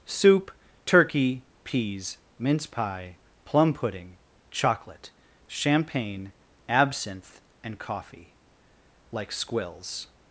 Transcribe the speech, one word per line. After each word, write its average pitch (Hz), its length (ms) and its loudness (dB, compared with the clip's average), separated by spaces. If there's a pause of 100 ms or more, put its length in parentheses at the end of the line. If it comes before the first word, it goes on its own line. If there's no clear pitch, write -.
Soup, 196 460 4 (340)
turkey, 131 580 4 (200)
peas, 101 540 -6 (200)
mince 143 280 0
pie, 92 520 -8 (280)
plum 156 280 4
pudding, 90 440 -6 (320)
chocolate, - 640 -2 (360)
champagne, 117 840 -2 (360)
absinthe, 120 720 0 (240)
and 110 140 -10
coffee. 92 560 -10 (760)
Like 107 220 -8
squills. 92 760 -8 (220)